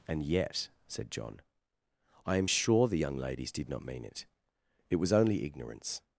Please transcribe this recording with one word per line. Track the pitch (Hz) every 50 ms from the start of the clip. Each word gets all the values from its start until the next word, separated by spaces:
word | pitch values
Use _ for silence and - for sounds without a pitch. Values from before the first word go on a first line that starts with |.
| _
"And | - 82 78 73
yet," | 73 85 92 87 - - - - - _ _ _
said | _ - - - 58
John, | - - 55 55 50 - _ _ _ _ _ _ _ _ _ _ _ _ _ _ _ - _
"I | - 92
am | 95 95
sure | 95 - - - - 113 110 123
the | 117 98
young | 80 78 71 69
ladies | 67 65 65 65 65 64 60
did | - - 71 60
not | 69 57 60
mean | 62 64 64 57
it; | 50 - - - _ _ _ _ _ _ _ _ _ _ _ _ _
it | 92
was | 82 87 87 107
only | 107 110 110 104 - -
ignorance." | 76 69 69 60 57 57 52 - - - - _ _ _